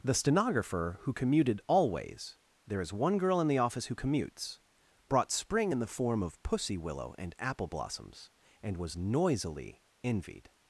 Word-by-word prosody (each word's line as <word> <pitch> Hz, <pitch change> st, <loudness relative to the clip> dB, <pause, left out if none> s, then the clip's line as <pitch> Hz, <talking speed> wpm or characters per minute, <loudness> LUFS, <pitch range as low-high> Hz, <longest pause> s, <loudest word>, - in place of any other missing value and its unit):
The 135 Hz, 0 st, +2 dB
stenographer 95 Hz, -, +2 dB
who 135 Hz, -, -2 dB
commuted 130 Hz, -4 st, +3 dB
always -, -, +2 dB, 0.3 s
there 100 Hz, -2 st, -3 dB
is 90 Hz, +2 st, -5 dB
one 175 Hz, -, +3 dB
girl 185 Hz, -1 st, +3 dB
in 155 Hz, -, +3 dB
the 140 Hz, -2 st, +4 dB
office 120 Hz, -1 st, +1 dB
who 125 Hz, -, -5 dB
commutes 135 Hz, +3 st, -3 dB, 0.5 s
brought -, -, +3 dB
spring 215 Hz, -2 st, +2 dB
in 125 Hz, -, +1 dB
the 115 Hz, -, -1 dB
form 115 Hz, -1 st, 0 dB
of 85 Hz, -3 st, -6 dB
pussy 205 Hz, -, -1 dB
willow 75 Hz, -7 st, -7 dB
and 85 Hz, -3 st, -9 dB
apple -, -, -3 dB
blossoms, -, -, -8 dB, 0.3 s
and 100 Hz, -4 st, -5 dB
was 85 Hz, -1 st, -6 dB
noisily 105 Hz, -, -1 dB, 0.2 s
envied. 110 Hz, -9 st, -4 dB
120 Hz, 165 wpm, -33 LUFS, 90-140 Hz, 0.5 s, the